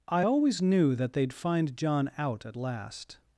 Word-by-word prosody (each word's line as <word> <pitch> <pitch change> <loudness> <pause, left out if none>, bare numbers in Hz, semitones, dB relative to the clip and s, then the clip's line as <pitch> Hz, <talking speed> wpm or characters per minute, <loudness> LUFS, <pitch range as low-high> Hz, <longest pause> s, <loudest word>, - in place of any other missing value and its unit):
"I 175 +2 +2
always 260 -2 +3
knew 185 -8 +4
that 125 -1 -2
they'd 130 -2 -1
find 165 -2 -1
John 145 0 0
out 140 -8 -4
at 110 0 -13
last." 120 -4 -8
145 Hz, 180 wpm, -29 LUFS, 130-175 Hz, -, knew